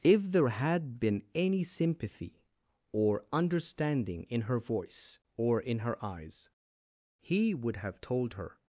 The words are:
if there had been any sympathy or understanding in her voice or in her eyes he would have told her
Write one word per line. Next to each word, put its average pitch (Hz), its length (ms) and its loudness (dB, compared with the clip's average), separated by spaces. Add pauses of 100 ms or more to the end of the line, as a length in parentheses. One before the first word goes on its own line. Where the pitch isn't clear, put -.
if 196 300 6
there 165 180 4
had 135 500 -2
been 104 240 2 (120)
any 185 280 2
sympathy - 800 -4 (460)
or 107 420 2
understanding 151 960 0
in 120 120 0
her 117 180 0
voice - 600 -4 (160)
or 117 240 2
in 117 200 -2
her 113 240 -4
eyes 85 460 -10 (720)
he 208 340 0
would 117 240 -2
have 95 240 -8
told 127 360 -4
her 90 240 -10 (160)